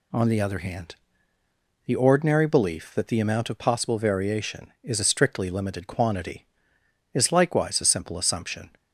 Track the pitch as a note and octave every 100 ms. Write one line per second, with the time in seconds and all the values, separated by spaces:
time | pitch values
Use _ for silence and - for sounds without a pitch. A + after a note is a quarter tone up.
0 | _ A#2 A#2 A2 G2+ F#2+ F#2 F2+ E2+ -
1 | _ _ _ _ _ _ _ _ - A#2+
2 | C3 C#3 D#3 D3+ D#3 D3+ F#2+ D#2+ - -
3 | - A2+ G#2+ A2+ A2+ A2 - A#2 - A2
4 | G#2+ F#2+ G2 G#2+ - - - _ - G#2+
5 | G#2 - C#3 - F#2 F#2 G2 F2+ F2 -
6 | A#2 F#2+ E2 - _ _ _ _ _ _
7 | _ C#3 - E3+ F3 G#2+ F2 - - -
8 | E2+ E2+ - F2 F2 - - _ _